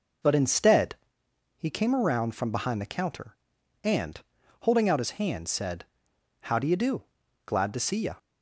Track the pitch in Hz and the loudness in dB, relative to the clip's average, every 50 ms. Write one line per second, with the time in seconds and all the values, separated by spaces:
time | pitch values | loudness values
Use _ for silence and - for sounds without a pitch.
0 | _ _ _ _ - 151 143 147 135 120 - - - 214 208 131 92 - - _ | _ _ _ _ 2 4 4 4 4 2 0 4 6 6 6 6 4 0 -6 _
1 | _ _ _ _ _ _ _ _ _ _ _ _ - 156 - - 214 240 262 269 | _ _ _ _ _ _ _ _ _ _ _ _ -8 -8 -4 -2 0 0 0 0
2 | 226 170 123 117 113 117 - - 123 113 107 104 - 127 117 101 101 - - - | 2 2 0 0 0 -2 -2 -4 -4 -2 -2 -2 -2 -2 -2 -4 -4 -6 -4 -4
3 | 185 170 - - - - _ _ _ _ _ _ _ _ _ _ - 208 214 131 | -4 -4 -6 -8 -14 -16 _ _ _ _ _ _ _ _ _ _ -2 -2 0 0
4 | 87 80 76 - - _ _ _ _ _ _ _ - 226 240 233 220 196 160 131 | -2 -6 -10 -14 -20 _ _ _ _ _ _ _ 0 2 2 4 4 2 2 0
5 | 117 - - - 214 196 120 82 85 - - - 104 92 87 85 - _ _ _ | 0 -4 -4 -4 -4 -4 -4 -4 -6 -6 -6 -4 -4 -4 -6 -6 -10 _ _ _
6 | _ _ _ _ _ _ _ _ - - 120 113 123 156 175 180 233 269 247 131 | _ _ _ _ _ _ _ _ -4 -2 0 0 2 0 0 0 0 -2 -4 -4
7 | _ _ _ _ _ _ _ _ _ - 110 95 95 104 107 156 - - 196 220 | _ _ _ _ _ _ _ _ _ -2 0 0 0 0 -2 -4 -4 -4 -4 -4
8 | 214 87 80 - _ _ _ _ | -4 -6 -8 -10 _ _ _ _